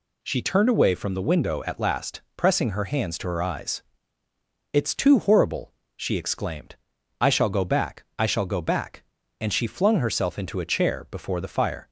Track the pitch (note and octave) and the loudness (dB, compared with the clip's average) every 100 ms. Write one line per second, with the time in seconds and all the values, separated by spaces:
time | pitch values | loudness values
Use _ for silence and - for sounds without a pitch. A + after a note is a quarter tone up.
0 | _ _ - B2+ - F#3+ A3+ G3 G#2 F2+ | _ _ -6 -4 2 2 4 4 4 4
1 | G2+ F#2 G2+ F3+ F#2+ D2 D#2 - G#2 C2+ | -2 -2 2 2 2 -2 -4 -2 -2 -2
2 | - - _ - F3+ - B2+ G2 G2 C#3+ | -6 -14 _ 0 0 2 -2 -2 -2 -2
3 | F#2+ - F#2 E2+ F2+ D2+ - - _ _ | -2 -4 -4 -2 -2 -4 -8 -10 _ _
4 | _ _ _ _ _ _ _ D3 C#3+ - | _ _ _ _ _ _ _ 0 0 2
5 | C#4 C4 - G#3 G2 D#2 A#1+ _ _ - | 6 6 6 4 4 -2 -8 _ _ -12
6 | - G2 - - F#2+ D#2 A#1+ - _ _ | -4 -2 -2 -6 -6 -6 -12 -20 _ _
7 | _ _ B2+ - A2+ G2 F#2 C#3 E2 - | _ _ 2 2 2 2 0 0 -2 -8
8 | _ - A2+ - F#2+ F#2 E2+ E3+ - - | _ -4 -2 0 -2 -2 0 -2 -4 -16
9 | _ _ _ _ G#2+ - A#2 - G3+ G#3+ | _ _ _ _ -4 -2 -4 0 2 2
10 | A#2+ - F#2 - F#2+ F#2+ E2+ - E3+ C2+ | 0 0 -2 -2 -6 -4 -4 0 0 -2
11 | C2+ F#2+ - F2+ F2+ - G#2+ B1+ - | -10 -10 -4 -4 -2 -2 -2 -2 -12